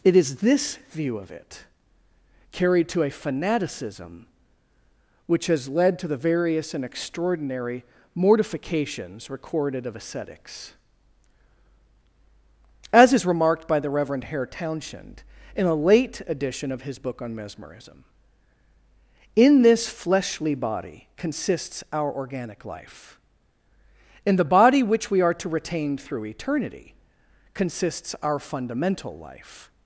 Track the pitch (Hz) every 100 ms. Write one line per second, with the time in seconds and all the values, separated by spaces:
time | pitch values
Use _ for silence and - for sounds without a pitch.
0 | 190 180 135 135 214 285 - - - 156
1 | 143 110 92 85 - - - _ _ _
2 | _ _ _ _ _ - 180 180 165 175
3 | 143 - 151 135 180 233 180 - 113 98
4 | 85 85 113 _ _ _ _ _ _ _
5 | _ _ - 165 - 160 131 151 185 175
6 | 170 139 165 170 170 156 147 156 123 -
7 | - - 175 175 143 127 120 123 - _
8 | _ 175 185 220 208 170 - 165 139 -
9 | 87 101 - 135 - 165 143 131 123 110
10 | - 131 98 82 - - - _ _ _
11 | _ _ _ _ _ _ _ _ _ _
12 | _ _ _ _ _ _ _ _ - 220
13 | 247 247 180 170 160 160 - 151 143 143
14 | 139 139 120 151 123 - 165 160 - -
15 | 50 - - - - - 185 156 160 226
16 | 254 - - 143 135 - 139 127 143 127
17 | 131 - 120 113 104 104 80 95 - 69
18 | 65 _ _ _ _ _ _ _ _ _
19 | _ _ _ 208 262 285 233 226 - -
20 | 170 190 180 - 156 139 120 104 87 76
21 | _ - - 143 - 170 - - - 156
22 | 147 127 131 131 120 101 107 87 - -
23 | - - _ _ _ _ _ _ _ _
24 | _ - - 185 151 185 240 277 220 220
25 | - 196 170 170 180 156 - 170 147 135
26 | - 131 107 110 - 294 147 - - _
27 | _ _ _ _ _ - 180 - 175 -
28 | - - 151 147 - 139 123 120 180 196
29 | 120 80 76 65 - - - _